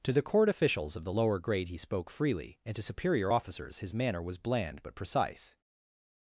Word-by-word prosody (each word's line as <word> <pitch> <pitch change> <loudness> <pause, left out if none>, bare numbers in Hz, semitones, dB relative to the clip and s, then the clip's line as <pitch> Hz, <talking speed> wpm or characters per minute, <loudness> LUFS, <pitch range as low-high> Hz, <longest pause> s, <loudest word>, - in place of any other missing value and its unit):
To 130 - +1
the 145 +1 +5
court 215 0 +6
officials 150 - +2
of - - -8
the - - -5
lower 110 -2 +3
grade 95 -2 -1
he 85 - -8
spoke 90 0 -3
freely, 145 -4 -2
and 110 -2 -6
to 110 - -4
superior 105 - +2
officers 120 0 0
his - - -7
manner 110 -8 -1
was 90 +1 -7
bland 115 -7 -2
but - - -14
precise. - - 0
110 Hz, 200 wpm, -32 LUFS, 90-130 Hz, -, court